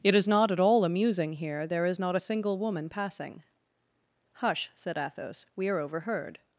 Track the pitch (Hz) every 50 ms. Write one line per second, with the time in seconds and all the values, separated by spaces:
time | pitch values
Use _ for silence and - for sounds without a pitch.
0 | - 196 190 208 190 202 208 208 220 208 190 170 185 202 233 233 190 170 170 185
1 | 214 240 202 175 156 156 156 151 160 156 147 147 156 160 175 170 175 180 185 190
2 | 190 180 180 185 - - 220 220 202 208 196 185 214 226 196 156 151 160 - 208
3 | 202 196 - - 147 - - - - _ _ _ _ _ _ _ _ _ _ _
4 | _ _ _ _ _ _ _ - 247 220 165 - - - _ - - 180 160 156
5 | 139 147 _ - 151 104 - - - _ _ - 190 196 202 165 147 143 156 165
6 | 160 220 220 165 147 165 165 - _ _ _